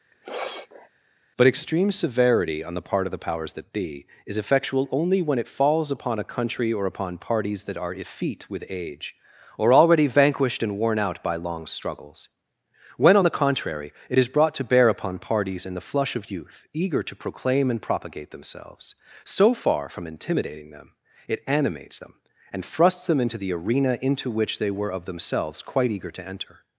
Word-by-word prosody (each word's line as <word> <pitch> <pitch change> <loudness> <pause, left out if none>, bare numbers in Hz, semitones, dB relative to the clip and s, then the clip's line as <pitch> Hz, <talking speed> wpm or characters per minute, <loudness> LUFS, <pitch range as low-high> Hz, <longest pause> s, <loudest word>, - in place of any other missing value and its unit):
But 125 - +8
extreme 170 +9 +3
severity 125 - +2
on 85 - -8
the 90 - -4
part 95 +3 -1
of - - -5
the - - -6
powers 80 -1 -5
that - - -13
be 70 -2 -6 0.2
is 100 - -6
effectual 135 +4 +1
only 175 +8 +2
when 145 -7 0
it 115 - -3
falls 150 +2 +2
upon 125 -4 -2
a 105 - -6
country 120 -1 -1
or 100 -3 -1
upon 90 -2 -5
parties 105 0 -2
that - - -6
are - - -4
effete - - -7
with - - -7
age, 85 -6 -8 0.4
or 115 +3 +5
already 160 +1 +8
vanquished 140 -3 +3
and 105 -2 -2
worn 115 0 +1
out 100 -5 -1
by 85 - 0
long 85 -1 -6
struggles; 75 -1 -7 0.7
when, 195 - +8
on 195 - +6
the 175 - +4
contrary, 80 - -1 0.2
it 130 - +4
is 125 -2 +5
brought 150 +3 +4
to 135 -4 -2
bear 125 0 +6
upon 95 -3 -2
parties 95 -2 -2
in 95 - -8
the 90 0 -8
flush 140 -2 0
of 105 -5 -6
youth, 90 -7 -11
eager 165 0 -1
to - - -10
proclaim 130 0 0
and 115 -2 -2
propagate 75 - -5
themselves, - - -7 0.3
so 215 +6 +5
far 70 - 0
from 85 - -10
intimidating 75 -1 -4
them, 75 -3 -19 0.3
it - - -3
animates 140 - -1
them, - - -10 0.4
and 95 -2 -6
thrusts 180 +3 +3
them 160 -5 +3
into 120 -2 -1
the 95 -2 -4
arena 120 +9 +1
into 130 -2 0
which 110 0 -1
they 100 -1 -1
were 105 +1 -3
of 95 -2 -6
themselves 85 -3 -3
quite 125 -4 0
eager 95 -4 -6
to 90 +2 -11
enter. 95 0 -10
115 Hz, 185 wpm, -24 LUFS, 90-140 Hz, 0.7 s, But